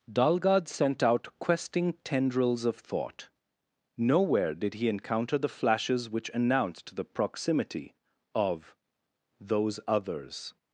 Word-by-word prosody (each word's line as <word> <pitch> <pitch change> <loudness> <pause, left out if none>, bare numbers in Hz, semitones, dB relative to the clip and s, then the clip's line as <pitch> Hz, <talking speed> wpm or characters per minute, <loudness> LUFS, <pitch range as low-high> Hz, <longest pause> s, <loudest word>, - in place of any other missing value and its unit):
Dalgard 175 - +4
sent 140 -4 0
out 120 +1 +4
questing 175 0 0
tendrils 130 -3 +1
of 115 - +2
thought. - - -7 0.7
Nowhere 135 - +3
did 100 +6 -4
he 115 +2 0
encounter 115 +5 0
the 145 0 -2
flashes 120 +1 +1
which 115 0 -4
announced 120 -6 0
the - - -3
proximity - - -2 0.4
of 80 -1 -2 0.6
Those 105 +1 -1
Others. 105 -3 -3
120 Hz, 110 wpm, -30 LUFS, 110-140 Hz, 0.7 s, Dalgard